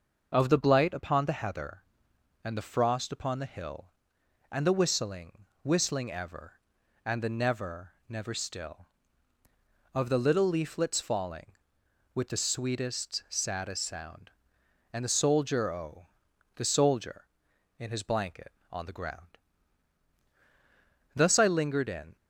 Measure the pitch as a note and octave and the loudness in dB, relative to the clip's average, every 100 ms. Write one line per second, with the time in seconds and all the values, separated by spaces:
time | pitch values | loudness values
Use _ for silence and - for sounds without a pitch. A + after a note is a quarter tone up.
0 | _ _ _ C3 C3 D3 C#3 C3+ E3 - | _ _ _ 2 6 6 8 6 6 -2
1 | - C#3+ C#3+ D3+ G#2+ F#2 C#2+ - _ _ | 0 2 2 -4 -6 -6 -10 -12 _ _
2 | _ _ _ _ A2+ A2 - - A#2 B2 | _ _ _ _ -8 -8 -4 2 2 2
3 | - - C3+ B2+ C3+ - D#2+ D2+ F#2+ _ | -4 -6 -6 -4 -8 -8 -10 -10 -16 _
4 | _ _ _ _ _ C#3 D#3 F#3+ F3 - | _ _ _ _ _ 0 2 4 2 2
5 | G#2 F#2 E2 - - _ C3+ F3 - C#3 | -2 -8 -14 -20 -20 _ 0 2 2 -2
6 | B2 E2+ F2+ - - _ _ _ _ _ | -4 -6 -6 -10 -16 _ _ _ _ _
7 | A2 A#2 A2 A2+ B2 A#2 F#2+ E2+ F2+ _ | -4 -2 -2 0 0 0 -6 -8 -14 _
8 | _ A2 G#2+ A2+ - F#2 D#2 - F2+ _ | _ -8 -6 -6 -8 -8 -10 -12 -20 _
9 | _ _ _ _ _ _ _ _ _ C3 | _ _ _ _ _ _ _ _ _ -4
10 | B2 B2+ B2+ E3+ F#3+ E3 D#3 - E3 - | 0 2 4 4 4 2 -2 -2 -2 -2
11 | - G#2+ F2+ D#2+ - _ _ _ _ _ | -2 -2 -2 -10 -16 _ _ _ _ _
12 | _ B2+ B2 B2 - - B2+ B2+ B2+ - | _ -6 -4 -2 -2 -2 -2 -2 -4 -6
13 | - - - - - F#2+ F#2+ F#2+ - F2 | -6 -8 -6 -4 -4 -4 -4 -6 -6 -6
14 | E2 E2 G2 _ _ _ _ _ _ A#2 | -10 -16 -20 _ _ _ _ _ _ -6
15 | B2 - D3 D3+ C#3 C3 G#2 E2+ D#2+ E2+ | 0 2 4 4 2 0 0 -4 -8 -12
16 | F2+ _ _ _ _ - A#2+ - C#3+ B2+ | -20 _ _ _ _ -6 0 4 4 4
17 | - - _ _ _ _ _ _ A#2 A2+ | -4 -14 _ _ _ _ _ _ -8 -8
18 | G2 A2 F#2+ - - _ _ F2 E2+ E2+ | -2 -2 -2 -10 -20 _ _ -10 -10 -8
19 | E2+ - E2+ _ _ _ _ _ _ _ | -8 -8 -18 _ _ _ _ _ _ _
20 | _ _ _ _ _ _ _ _ _ _ | _ _ _ _ _ _ _ _ _ _
21 | _ - E3 - G#3 E3 D3+ C#3 A#2 E2+ | _ 4 6 8 6 4 2 0 -2 -4
22 | D#2 - | -10 -20